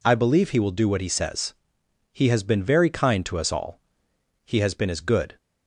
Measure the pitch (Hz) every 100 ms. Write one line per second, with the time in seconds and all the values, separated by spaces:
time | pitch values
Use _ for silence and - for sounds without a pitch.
0 | 117 120 120 160 196 123 101 90 110 98
1 | 92 - 85 - - _ _ _ _ _
2 | _ - 131 117 98 104 95 156 170 -
3 | 135 101 87 85 80 80 - - _ _
4 | _ _ _ _ _ 113 101 - 98 82
5 | 82 107 69 - _ _